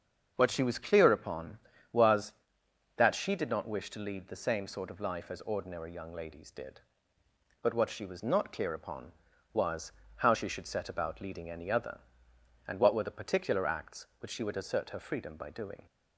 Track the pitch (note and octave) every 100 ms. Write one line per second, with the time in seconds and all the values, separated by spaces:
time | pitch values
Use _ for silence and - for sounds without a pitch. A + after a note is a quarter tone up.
0 | _ _ _ - B2+ - B2+ A2+ - G#3
1 | D#3+ G#2 - E2 E2+ G2 - - _ A#2
2 | A2 G#2 G2+ _ _ _ _ _ _ -
3 | A#2 - - G3 C#3 A2 A2+ G#2 - A2+
4 | G2+ G2 F#2 F#2+ - A2 G2 - F#2 F#2
5 | G2+ F2 - F2+ - G#2 F#2 F2 E2 E2+
6 | E2 E2+ D#2+ D2+ - - C2+ - _ _
7 | _ _ _ _ _ _ A#2 A#2+ A2 -
8 | G2 F2+ A2+ F#3+ - - F#2+ D#2 - C#2
9 | B1+ - _ _ _ A2 F2+ E2 - -
10 | - - B2 A2 G2+ - F2 F#2+ F2 F#2+
11 | D#2+ - G2 F2+ E2+ E2+ F2 A2+ - -
12 | _ _ _ _ _ _ - F#2+ G#2 A2
13 | G#2 - - F#3 F#3 G2+ E2 D#2+ - -
14 | - _ G#2+ - G#2 G2 - A2 - G2+
15 | - C#3 - D#2 C#2+ - G2+ - - _
16 | _